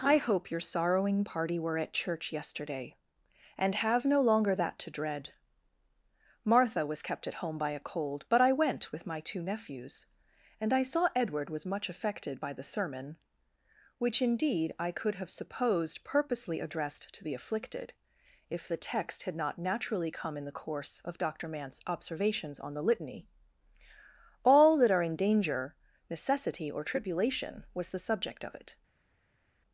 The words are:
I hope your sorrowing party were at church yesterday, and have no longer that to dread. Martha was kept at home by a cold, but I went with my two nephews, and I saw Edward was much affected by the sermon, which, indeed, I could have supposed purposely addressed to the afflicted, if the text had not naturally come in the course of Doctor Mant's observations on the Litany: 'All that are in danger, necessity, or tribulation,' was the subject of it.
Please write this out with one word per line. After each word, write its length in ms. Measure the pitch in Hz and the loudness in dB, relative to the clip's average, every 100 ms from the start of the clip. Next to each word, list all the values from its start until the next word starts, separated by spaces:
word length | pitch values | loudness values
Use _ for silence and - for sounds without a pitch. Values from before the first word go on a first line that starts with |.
I 140 | 269 302 | 6 4
hope 320 | 240 190 - | 4 0 0
your 100 | 170 | -6
sorrowing 640 | - 170 170 185 202 196 | -2 0 2 4 4 0
party 360 | 202 165 165 175 | 0 -2 -2 0
were 180 | 160 160 | 0 -2
at 160 | 156 | -2
church 400 | - - 165 - | -2 -2 -4 -4
yesterday, 640 | 156 - - 147 135 127 _ _ _ _ _ - | -6 -6 -8 -6 -6 -8 _ _ _ _ _ -20
and 200 | - 190 | 0 0
have 280 | 190 220 240 | 2 2 2
no 160 | 277 285 | 4 6
longer 360 | 247 220 208 | 6 6 4
that 240 | 190 175 - | 2 0 -2
to 120 | - | -8
dread. 380 | - 151 147 139 _ _ _ _ _ _ _ _ _ _ _ | -4 -4 -4 -8 _ _ _ _ _ _ _ _ _ _ _
Martha 440 | 214 240 240 185 147 | 4 6 6 0 -2
was 160 | 151 | -4
kept 240 | - 147 - | -4 -4 -4
at 80 | |
home 240 | - - 156 | -4 -6 -2
by 100 | 147 | -4
a 100 | 147 | -4
cold, 460 | - 170 147 143 - | -6 -4 -2 -4 2
but 140 | 240 | 6
I 100 | 254 | 6
went 400 | 269 302 - - | 4 2 0 -6
with 140 | 165 | -6
my 140 | 180 156 | -6 -6
two 240 | - 185 | -6 -4
nephews, 640 | 170 214 214 135 127 - - _ _ _ _ _ | -4 -6 -8 -10 -8 -8 -10 _ _ _ _ _
and 140 | 214 | 0
I 80 | 262 | 2
saw 280 | 262 330 359 | 2 2 2
Edward 360 | - 233 147 143 | 2 0 0 -2
was 160 | 156 180 | -4 -4
much 200 | 196 - | -4 -4
affected 520 | 180 214 202 - 131 | -4 -4 -4 -8 -6
by 120 | 143 | -6
the 120 | 139 | -4
sermon, 560 | 139 - 175 131 139 160 _ _ _ _ _ _ _ _ | -4 -2 -2 -4 -10 -12 _ _ _ _ _ _ _ _
which, 240 | 240 240 | 0 2
indeed, 500 | 247 233 302 185 160 - | 2 2 2 2 0 -2
I 100 | 175 | -4
could 260 | 175 214 | -2 -2
have 140 | 190 185 | -2 -4
supposed 760 | - - - 247 180 165 - | -4 -4 -2 0 2 0 -6
purposely 560 | - 285 285 190 - 160 | 0 0 2 -4 -2 -4
addressed 540 | 156 160 147 - - | -4 -4 -4 -4 -8
to 100 | - | -8
the 120 | 180 | -6
afflicted, 580 | 127 - 220 214 82 - - _ _ _ _ _ | -6 -4 -6 -4 -8 -10 -16 _ _ _ _ _
if 180 | 170 - | -8 -4
the 100 | 165 | -4
text 460 | - 226 214 - | -2 -2 -2 -6
had 120 | - | -6
not 240 | 160 151 - | -2 -4 -2
naturally 500 | 180 220 - 202 165 | -4 -2 -2 -2 -2
come 260 | - 165 | -4 -6
in 100 | 147 | -6
the 120 | 143 - | -8 -10
course 420 | - 147 143 - | -6 -6 -4 -6
of 140 | - 170 | -8 -4
Doctor 280 | 160 - 160 | -4 -4 -8
Mant's 320 | 156 139 - | -6 -8 -8
observations 720 | - 170 - 160 208 208 147 143 | -6 -6 -4 0 0 0 -6 -8
on 140 | 147 | -8
the 80 | 147 | -2
Litany: 460 | 165 233 139 107 - _ _ _ _ _ - - - - - _ | 0 0 -2 -10 -16 _ _ _ _ _ -20 -20 -20 -20 -20 _
'All 340 | 247 277 311 311 | 8 10 10 8
that 120 | 233 | 6
are 140 | 185 | 4
in 120 | 170 | 2
danger, 600 | 160 196 214 170 131 131 _ _ _ _ | 2 4 4 2 -2 -4 _ _ _ _
necessity, 640 | 165 - 277 180 - 151 | -2 2 2 2 -2 -4
or 120 | - | -4
tribulation,' 840 | - 262 208 170 240 254 - - - | -4 -4 -2 0 0 0 -6 -10 -10
was 160 | - - | -6 -6
the 80 | 185 | -4
subject 440 | - 220 - - | -2 -2 -2 -8
of 120 | - | -12
it. 220 | - - - _ _ _ _ _ _ _ _ _ | -12 -16 -20 _ _ _ _ _ _ _ _ _